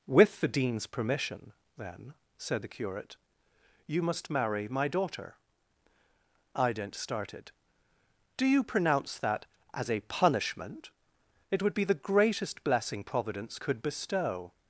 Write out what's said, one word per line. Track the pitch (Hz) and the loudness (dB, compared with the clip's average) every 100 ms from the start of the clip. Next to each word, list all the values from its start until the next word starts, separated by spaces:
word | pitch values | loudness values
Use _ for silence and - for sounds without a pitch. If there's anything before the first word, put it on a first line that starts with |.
| - | 6
"With | 135 208 - | 8 8 6
the | 147 | -2
dean's | 135 127 113 - | 0 0 -2 -6
permission, | - 113 135 - 92 - - _ - | -4 -2 -2 -4 -10 -16 -20 _ -12
then," | 101 87 120 - _ | -12 -12 -18 -20 _
said | _ - 120 | _ -4 -4
the | 101 | -4
curate, | - 107 95 - - _ _ _ _ _ _ | -8 -6 -6 -10 -20 _ _ _ _ _ _
"you | - 160 | -4 -2
must | 170 165 - | 0 -4 -2
marry | 147 113 104 107 | 0 2 0 -2
my | 131 143 | -2 0
daughter." | 175 190 - 90 - _ _ _ _ _ _ _ _ _ _ _ | 0 -2 -6 -12 -16 _ _ _ _ _ _ _ _ _ _ _
Ident | - 123 107 104 | 0 0 0 -6
started | - - 117 98 123 - _ _ _ _ _ _ _ _ - | -8 -6 -6 -6 -10 -16 _ _ _ _ _ _ _ _ -2
"Do | 262 | 4
you | 277 | 4
pronounce | - 214 165 139 - - | 4 2 4 4 0 -4
that | 110 107 - _ _ | -2 -2 -6 _ _
as | - 120 | -6 -2
a | 110 - | -2 -2
punishment? | - 180 120 - - 92 320 - _ _ _ _ _ _ | 4 4 4 -2 -6 -10 -12 -18 _ _ _ _ _ _
It | 190 | 0
would | 196 | 0
be | 202 | 0
the | 196 156 | 0 0
greatest | - 202 220 208 - - | 2 4 4 2 -6 -4
blessing | 151 120 - 104 | 0 2 0 -8
Providence | - 127 107 98 113 | -2 -2 -2 -6 -8
could | - - 117 | -6 -4 -2
bestow. | 147 - - 196 147 92 87 _ | -2 -6 -4 -2 -2 -4 -8 _